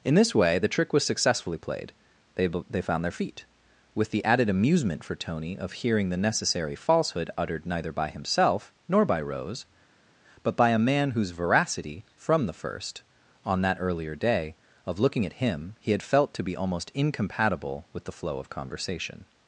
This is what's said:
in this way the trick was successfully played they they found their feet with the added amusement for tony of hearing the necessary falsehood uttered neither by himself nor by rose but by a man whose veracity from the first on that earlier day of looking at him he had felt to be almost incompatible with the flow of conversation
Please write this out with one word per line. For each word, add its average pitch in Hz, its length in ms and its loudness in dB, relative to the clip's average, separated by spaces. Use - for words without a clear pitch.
in 135 120 2
this 226 180 6
way 87 240 6
the 92 100 2
trick - 260 0
was 147 120 2
successfully 117 520 0
played - 360 -8
they 92 140 2
they 95 120 -2
found 82 220 0
their 87 140 -4
feet - 280 -6
with 107 160 0
the 107 160 -2
added 117 240 4
amusement 104 540 2
for - 120 -6
tony 80 400 -6
of - 180 -8
hearing 107 360 2
the 90 80 0
necessary 90 560 -2
falsehood 151 640 0
uttered 82 300 -4
neither 85 240 -2
by 78 180 -2
himself 98 640 0
nor 202 180 2
by 92 160 0
rose 71 460 -8
but 113 140 0
by 120 140 6
a 113 120 4
man 139 300 2
whose 107 220 0
veracity 87 760 0
from 156 320 2
the 80 60 -4
first - 500 -10
on 95 180 2
that 92 180 2
earlier 82 340 -2
day 85 400 0
of 92 160 -4
looking 127 240 2
at - 180 -6
him 92 380 -4
he 110 100 -2
had 101 120 2
felt 143 320 2
to - 80 -6
be 87 120 -4
almost 90 400 -4
incompatible 98 960 -2
with - 140 -10
the 90 100 -8
flow 73 240 -6
of 67 100 -10
conversation 76 760 -8